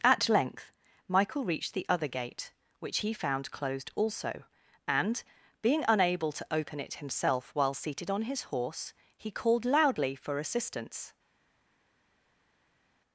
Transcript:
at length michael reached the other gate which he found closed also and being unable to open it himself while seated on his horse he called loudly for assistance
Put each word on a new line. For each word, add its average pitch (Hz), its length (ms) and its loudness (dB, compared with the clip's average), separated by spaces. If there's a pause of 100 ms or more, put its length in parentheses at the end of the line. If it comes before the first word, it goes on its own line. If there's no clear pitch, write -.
at - 260 4
length 160 420 2 (360)
michael 202 380 2
reached - 300 -2
the 196 120 -2
other 165 200 2
gate 123 460 -8 (260)
which - 200 -4
he 214 140 -2
found 139 400 -2
closed 135 440 -4
also - 500 -2 (420)
and 160 340 0 (400)
being 285 280 4
unable 175 420 4
to - 180 -8
open 156 300 -2
it - 160 -8
himself 135 580 -2
while 139 200 2
seated 165 360 -6
on 202 120 0
his 254 220 -4
horse 131 500 -6 (240)
he 220 120 -8
called 233 360 2
loudly 247 500 4
for 143 220 -4
assistance - 760 -6 (2000)